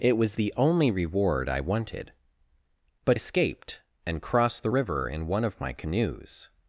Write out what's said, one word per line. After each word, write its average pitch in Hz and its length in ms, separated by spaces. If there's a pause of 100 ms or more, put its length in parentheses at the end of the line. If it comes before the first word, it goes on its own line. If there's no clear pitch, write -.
It 120 160
was 110 160
the 104 240
only 156 320
reward 87 580
I 67 140
wanted. 101 500 (920)
But 120 140
escaped - 680 (260)
and 82 160
crossed 120 400
the 110 80
river 92 400
in 80 180
one 101 160
of 107 160
my 67 140
canoes. - 760 (200)